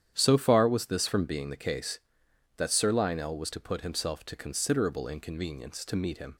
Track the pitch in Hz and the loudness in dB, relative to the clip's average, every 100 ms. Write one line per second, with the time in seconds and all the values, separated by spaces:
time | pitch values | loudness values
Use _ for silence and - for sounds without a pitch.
0 | _ - - 135 - 113 117 120 - 92 | _ 2 4 6 6 6 6 2 -2 -2
1 | - 104 85 73 69 69 92 69 - - | 0 0 0 -2 -6 -6 -4 -4 -6 -10
2 | _ _ _ _ _ - 80 - 107 113 | _ _ _ _ _ -6 0 2 4 4
3 | 95 82 76 78 78 - - 90 90 80 | 2 0 -4 -6 -6 -8 -6 -4 -4 -4
4 | 82 76 - - - - - 143 95 73 | -4 -6 -10 -12 -8 -4 0 2 2 0
5 | 62 76 - 80 87 71 62 - - 101 | -6 -8 -8 -6 -6 -6 -12 -12 -4 -2
6 | 90 80 67 | -2 -4 -10